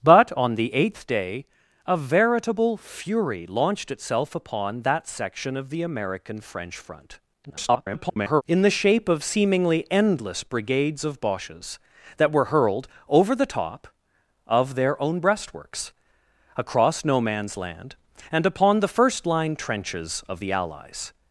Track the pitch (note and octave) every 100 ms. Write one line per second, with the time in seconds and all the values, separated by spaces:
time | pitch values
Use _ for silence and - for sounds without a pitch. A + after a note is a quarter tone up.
0 | D#3 F3+ E3+ - B2 A2+ A#2 C3 G#3 -
1 | - A2+ F#2 A#2 - _ _ _ - F3+
2 | C3 E3 A3+ A#3 A#3 A3 A#3 G#3+ - -
3 | E3+ A3+ F3 F#2+ E2+ G#2 D#3+ G#3 - C3+
4 | - A#2 C#3+ E3+ - A2 G2+ A#2 B2 D#3
5 | - - G2 - C3+ C3+ C3+ D#3+ E3+ C3
6 | G2 F#2+ - G#2+ - F2+ F2 - - D#2+
7 | _ - _ _ C#3+ - - - - G#2
8 | - G#2+ G2+ D3+ - E3+ G3+ - G3+ A3+
9 | A3 D#3+ - A3 G3+ F#3 F3 D#3+ - F#3+
10 | G#3+ D#3+ G#2 F2 - A#2+ G#2+ C3 D3 D3
11 | D3+ C3+ A2 F#2 - E2 - - _ _
12 | - - D3+ D3+ B2 D3+ A2+ G2+ - -
13 | - D3 G3 B3+ C#4 A#2+ E2 G#2+ - _
14 | _ _ _ _ - A#2 B2+ C3 C3 D3
15 | C#3+ E3+ F3+ G#3 - D#2+ - - - _
16 | _ _ _ _ _ - A#2+ B2 B2 -
17 | D#3 C3 A2+ G#2+ G#2 G2+ F2+ E2 - -
18 | _ - - D#3+ F3 - G3 G#3+ G3+ -
19 | B3+ - E3+ E3 D#3+ D3+ - G#2+ F#2 F2+
20 | D#2+ - - F2+ F#2+ F#2+ E2+ D2+ D2+ -
21 | - _ _